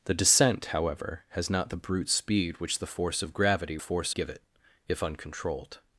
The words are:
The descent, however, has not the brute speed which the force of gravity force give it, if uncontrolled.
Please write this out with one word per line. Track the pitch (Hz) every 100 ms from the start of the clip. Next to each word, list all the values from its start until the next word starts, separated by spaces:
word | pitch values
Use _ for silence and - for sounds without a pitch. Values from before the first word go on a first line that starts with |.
The | -
descent, | 87 95 - 135 -
however, | - 80 82 76 - - _
has | - 85
not | 95 -
the |
brute | 87 - 92 -
speed | - - 104 85 -
which | 85 -
the | 90
force | - 87 -
of | 82
gravity | - 101 98 80 78
force | - 87 78
give | - 78
it, | - _ _ _ _ -
if | 90
uncontrolled. | 82 78 - - 87 69 64 - _